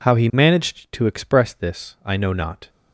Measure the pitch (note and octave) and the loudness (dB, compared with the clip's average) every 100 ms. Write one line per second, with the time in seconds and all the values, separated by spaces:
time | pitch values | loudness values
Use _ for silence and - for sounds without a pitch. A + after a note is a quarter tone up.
0 | B2+ A#2 A#2 B2 D#3 F3 - - _ - | 2 2 2 4 4 2 -2 -12 _ -4
1 | A2 - - C3+ A#2 - F2+ - - _ | -4 -4 0 0 0 -4 -8 -8 -18 _
2 | G2+ G2 F#2+ F#2 D#2+ F2+ - _ _ | -6 -2 -2 -2 -6 -10 -20 _ _